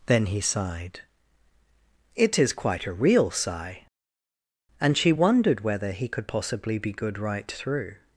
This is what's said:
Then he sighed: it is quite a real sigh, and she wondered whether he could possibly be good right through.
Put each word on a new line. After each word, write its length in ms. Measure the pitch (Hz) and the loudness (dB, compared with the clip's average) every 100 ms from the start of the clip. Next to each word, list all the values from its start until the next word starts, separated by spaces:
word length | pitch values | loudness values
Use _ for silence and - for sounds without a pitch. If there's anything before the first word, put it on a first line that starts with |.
Then 220 | - 120 104 | 2 2 2
he 140 | 101 | -2
sighed: 600 | - 110 92 85 87 - - _ _ _ _ _ _ _ _ _ _ | -2 -2 -4 -6 -10 -14 -20 _ _ _ _ _ _ _ _ _ _
it 220 | - 226 - | 0 2 4
is 160 | 127 | 2
quite 320 | - 113 87 | 2 -2 -2
a 80 | - | -4
real 380 | 90 147 233 101 | 0 4 4 2
sigh, 540 | - - 85 87 92 _ _ _ _ _ _ _ _ _ _ | -2 -4 -6 -10 -14 _ _ _ _ _ _ _ _ _ _
and 180 | 147 143 | 0 4
she 160 | 175 | 4
wondered 500 | 156 180 247 220 107 | 6 6 6 4 2
whether 300 | 107 101 101 | 0 -2 -4
he 160 | 95 117 | -4 -4
could 200 | - 107 | -4 -4
possibly 520 | 110 - 107 113 110 | -4 -4 -6 -4 -2
be 140 | 107 | -4
good 260 | 95 110 101 | -4 -6 -4
right 320 | 107 101 - | -4 -4 -8
through. 440 | - - 143 92 101 _ | -10 -4 -4 -6 -14 _